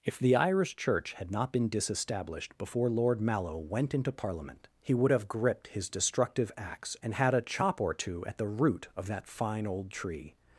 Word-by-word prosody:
If - - -3
the 130 0 +6
Irish 185 +7 +4
Church - - 0
had 95 - -10
not 125 +7 -1
been 120 -2 +2
disestablished 105 -1 -3
before 120 0 0
Lord 115 0 +3
Mallow 95 -8 -1
went 110 - -2
into 135 -1 0
Parliament, 80 -7 -8
he 130 - +1
would 130 +3 +5
have 115 -6 +3
gripped 120 +2 0
his - - -5
destructive - - +2
axe - - -7
and 110 - -4
had 130 0 +4
a 125 - +5
chop 190 +10 0
or - - +1
two 90 -3 -5
at 105 - -8
the 110 -2 -1
root 125 +6 +1
of 95 - -7
that 105 -2 -5
fine 110 -2 -3
old 95 0 -5
tree. 90 -6 -8
115 Hz, 200 wpm, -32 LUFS, 100-130 Hz, -, the